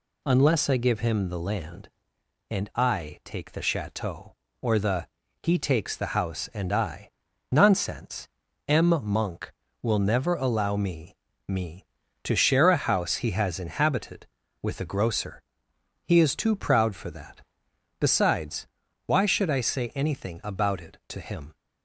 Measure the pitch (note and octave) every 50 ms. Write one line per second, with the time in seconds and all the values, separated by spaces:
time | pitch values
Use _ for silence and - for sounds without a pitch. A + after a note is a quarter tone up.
0 | _ _ _ _ _ D3 B2+ C3 C3+ D3+ E3 - - - C3+ B2 A#2 B2+ A#2 G#2
1 | A2 A#2 A2+ G#2+ F#2+ F2 F2 E2+ E2+ F#2+ G#2+ F#2+ D#2 D#2+ F2 F#2 - - _ _
2 | _ _ _ _ _ _ _ _ _ _ A2+ G2 G#2 - _ - B2+ B2 A2 F2
3 | D#2+ D2+ E2 - _ - - F#2+ E2+ - - - D#2 - - F#2+ D#2+ D#2 _ -
4 | - G2+ D#2+ - - - - _ _ _ _ _ - B2 A2+ G#2+ G2 G#2 F#2+ F2
5 | - _ _ _ _ _ _ _ - E3 F3 E3+ - - C#3 A2+ - - - -
6 | G2+ F2+ - A2 F2+ E2 D#2+ - - - - G#2 G2 F2+ G2 A2 G#2+ E2 - -
7 | G2+ - _ _ _ _ _ _ _ _ B2 C#3+ F#3 G#3+ G3 - - - - C#2+
8 | - - - - - _ _ _ _ _ _ _ _ - D3 D#3 E3+ F3 E3+ D3
9 | A2 G#2 G2+ G#2+ A2 F#2+ E2+ - - - _ _ _ _ _ _ - A#2 G#2+ G#2
10 | G2 G2 A2 B2+ C3+ F3 F3 C#3+ C3+ B2+ A#2 G#2+ G#2 G2+ G#2 G2+ G2+ F#2+ E2 D#2
11 | E2 - _ _ _ _ _ _ _ - F#2+ F#2+ F#2 E2 E2 F#2 _ _ _ _
12 | _ _ _ _ _ - A#2 - - - C3 C3 D3+ F3+ F#3 D3 - - G#2+ F#2
13 | F2 - - - - A#2 F2 A2 G#2 F#2 E2+ F#2+ F2+ E2 - - D3 D#3 C#3 B2
14 | - - F2+ - - _ _ _ _ _ _ _ - G#2+ - - F#2 D#2+ - G2
15 | G#2+ A#2 - - - - - - _ _ _ _ _ _ _ _ _ _ _ _
16 | _ - F3 E3+ E3 C#3+ - - - A3 G#3+ G3 - - C3+ A#2 A2 A2+ G2+ -
17 | - F#2 D#2 D2+ D2 - - - - _ _ _ _ _ _ _ _ _ _ _
18 | D3+ C3 - - G#3+ F3+ B2 F2+ D#2+ D2+ - - - _ _ _ _ _ _ _
19 | _ - B2 F3 G#3 G3 - - G#3 D#3+ C#3+ C3+ B2 - - C3+ B2 A2+ - C#3
20 | C#3+ D#3 D3 - - F#2 F2+ F#2 - G#2+ G2 F#2+ G#2 G2+ G2 E2+ F2 - - -
21 | _ _ - F#2 - - G#2 D#2+ C#2+ D2+ - _ _ _ _ _